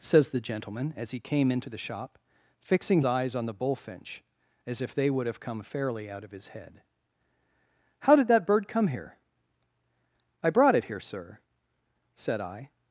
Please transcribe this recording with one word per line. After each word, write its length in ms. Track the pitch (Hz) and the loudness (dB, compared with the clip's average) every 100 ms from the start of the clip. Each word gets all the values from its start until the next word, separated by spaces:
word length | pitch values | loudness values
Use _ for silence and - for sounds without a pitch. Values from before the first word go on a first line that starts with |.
Says 260 | - 165 135 | 6 4 4
the 120 | 127 | -2
gentleman, 540 | 110 110 107 107 147 151 | -4 -8 -8 -6 -6 -6
as 140 | 117 | -8
he 80 | 123 | -8
came 320 | - 147 131 | -2 2 2
into 180 | 123 123 | 0 -4
the 80 | 110 | -12
shop, 400 | - 104 127 _ _ _ _ _ | -10 -10 -10 _ _ _ _ _
fixing 440 | - 185 - 180 | -2 -2 2 2
eyes 320 | 135 127 131 123 | 4 0 -2 -4
on 100 | 113 | -6
the 80 | |
bullfinch 720 | 101 131 139 - 90 - - _ _ _ _ - | -4 -4 -4 -8 -14 -14 -18 _ _ _ _ -10
as 140 | 123 | -6
if 120 | 127 | -4
they 160 | - 139 | 0 2
would 180 | 131 117 | 2 -2
have 120 | 110 | -6
come 240 | - 110 | -8 -8
fairly 480 | 101 143 135 113 104 | -6 -4 -4 -4 -8
out 140 | 101 | -10
of 80 | 101 | -12
his 160 | 98 - | -16 -14
head, 340 | 110 82 85 _ _ _ _ _ _ _ _ _ _ _ _ | -16 -16 -20 _ _ _ _ _ _ _ _ _ _ _ _
'How 160 | - 294 | 6 6
did 100 | 233 | 6
that 180 | 226 | 4
bird 220 | 175 208 196 | 4 2 2
come 220 | 226 202 | 0 0
here?' 280 | 117 76 _ _ _ _ _ _ _ _ _ _ _ _ _ | 0 -8 _ _ _ _ _ _ _ _ _ _ _ _ _
'I 80 | 165 | 2
brought 240 | 185 277 | 6 6
it 120 | 151 - | 6 0
here, 120 | 104 | -10
sir,' 400 | - 101 87 107 _ _ _ _ _ _ _ - | -10 -12 -12 -20 _ _ _ _ _ _ _ -8
said 240 | - 110 | -4 -4
I. 300 | 92 101 139 _ _ | -6 -10 -16 _ _